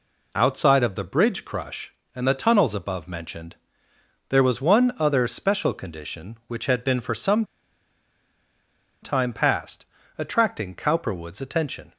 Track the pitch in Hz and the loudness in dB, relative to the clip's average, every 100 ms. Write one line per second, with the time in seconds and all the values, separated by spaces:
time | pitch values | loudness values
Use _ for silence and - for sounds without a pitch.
0 | _ _ _ 98 127 - 147 135 120 95 | _ _ _ 0 0 4 4 4 2 -2
1 | 92 139 226 185 - 95 76 - - _ | -2 2 2 0 -6 -6 -6 -12 -14 _
2 | _ 127 123 135 226 226 135 101 95 92 | _ -2 -2 2 2 4 2 0 -4 -6
3 | 82 87 82 85 85 - _ _ _ _ | -6 -8 -8 -10 -12 -16 _ _ _ _
4 | _ _ _ 135 131 120 143 214 254 - | _ _ _ 4 4 2 4 4 4 2
5 | 151 139 120 - - 202 139 - 87 80 | 2 2 0 0 -2 0 0 -2 -8 -10
6 | 76 - 87 113 _ 117 - 123 135 127 | -10 -12 -12 -16 _ -6 0 0 0 -2
7 | 117 113 - 214 220 _ _ _ _ _ | -2 -2 0 0 0 _ _ _ _ _
8 | _ _ _ _ _ _ _ _ _ _ | _ _ _ _ _ _ _ _ _ _
9 | - 135 123 113 147 95 - - - _ | -4 -2 -2 0 0 0 -6 -18 -20 _
10 | _ - 156 - 220 - 95 90 151 165 | _ -10 -2 2 0 0 -8 -2 0 0
11 | 123 90 85 - 135 165 147 - 87 | 0 -4 -8 -10 -4 -2 -2 -8 -14